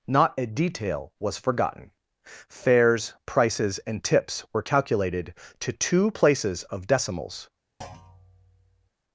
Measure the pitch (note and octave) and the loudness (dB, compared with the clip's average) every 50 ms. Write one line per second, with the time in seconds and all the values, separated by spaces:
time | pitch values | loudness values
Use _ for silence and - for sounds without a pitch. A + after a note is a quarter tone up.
0 | _ - C3 C#3+ D#3+ D#3+ - - B2+ A2 G#2+ B2+ E3+ F3+ F3+ - G#2+ G2 D#2 C#2+ | _ 2 4 4 4 4 2 -4 -6 -4 -2 -2 -2 -2 -2 -4 -4 -4 -4 -4
1 | C#2 - _ _ G2+ G2+ - - - C3 B2 A#2 G2+ B1+ - - - - _ _ | -6 -12 _ _ -6 -6 -6 -2 -4 -2 0 0 -2 -2 -2 -10 -20 -20 _ _
2 | _ _ _ _ _ - - - - _ - - - C3 B2 A#2+ A#2+ A#2 A#2 A2 | _ _ _ _ _ -20 -20 -20 -20 _ -20 -2 2 4 6 6 6 6 4 2
3 | - - - _ _ - - C3+ A#2+ A#2 - - A2+ G2+ F#2+ - - A#2 A2 G#2 | -2 -8 -12 _ _ -2 2 2 2 2 2 -2 -2 -2 -4 -6 -8 -8 -8 -6
4 | - - D#3 - - - - - - _ - A2 - - D3 C#3 - - A#2+ G#2 | -2 2 2 2 2 0 -12 -12 -12 _ -4 -4 -2 2 0 0 2 2 0 0
5 | F#2+ F#2 E2+ F2+ E2+ F2 - - - - _ _ - - - _ - - F3+ F3+ | 0 -2 -2 -4 -6 -8 -12 -18 -20 -20 _ _ -8 -8 -4 _ -2 0 2 2
6 | G3 A3 G#3 - - D3 C#3+ - - G2+ F2+ E2+ - _ - F#2+ F2+ - C3 B2+ | 2 2 2 4 4 4 4 2 -2 -4 -4 -4 -8 _ -12 -12 -2 0 0 0
7 | - - F#2+ E2+ B1+ G1+ - - - _ _ _ _ _ _ _ - - - - | 0 -6 -6 -8 -10 -10 -14 -16 -18 _ _ _ _ _ _ _ -18 -18 -18 -20
8 | - - - - _ _ _ _ _ _ _ _ _ _ _ _ _ _ _ _ | -20 -20 -20 -20 _ _ _ _ _ _ _ _ _ _ _ _ _ _ _ _
9 | _ _ | _ _